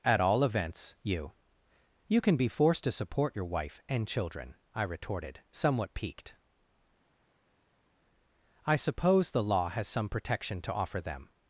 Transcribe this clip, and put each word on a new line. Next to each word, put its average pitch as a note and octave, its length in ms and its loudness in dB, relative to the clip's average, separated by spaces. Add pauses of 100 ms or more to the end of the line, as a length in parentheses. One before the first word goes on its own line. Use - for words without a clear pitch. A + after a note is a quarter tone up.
"At A2+ 160 4
all G2 240 4
events, G#2 600 -2
you E2+ 300 -2 (720)
you A3+ 140 4
can F#3 140 4
be B2 120 2
forced D#3 380 2
to B2+ 60 2
support - 440 -2
your G2 100 -4
wife E2 420 -6
and A#2 200 -2
children," D#2+ 480 -6 (180)
I A2+ 80 -4
retorted, F2 600 -6 (100)
somewhat B2+ 420 0
piqued. - 420 -10 (2250)
"I D3+ 120 4
suppose F#3 560 2
the A#2+ 100 0
law F#2 280 2
has A2 180 -4
some G#2+ 200 0
protection G#2+ 540 -4
to - 100 -6
offer G2 280 -2
them." C#2 300 -10 (180)